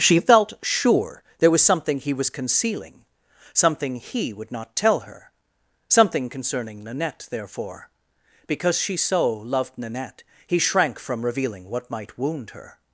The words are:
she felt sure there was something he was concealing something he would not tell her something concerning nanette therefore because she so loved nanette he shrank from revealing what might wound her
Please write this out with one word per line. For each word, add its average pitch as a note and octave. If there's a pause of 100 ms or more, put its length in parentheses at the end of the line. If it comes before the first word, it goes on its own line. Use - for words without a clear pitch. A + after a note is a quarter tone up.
she C4
felt A3+ (100)
sure C3+ (160)
there E3
was E3
something D#3
he C#3+
was C3
concealing C3 (480)
something D3
he C3
would G#2+
not A2+
tell G3+ (100)
her - (560)
something D#3+
concerning A2+
nanette C3+
therefore G2+ (580)
because F3
she F#3
so D#3
loved B2
nanette A#2+ (240)
he F3
shrank D#3+
from A#2
revealing A#2
what A#2+
might A2
wound C3+
her - (160)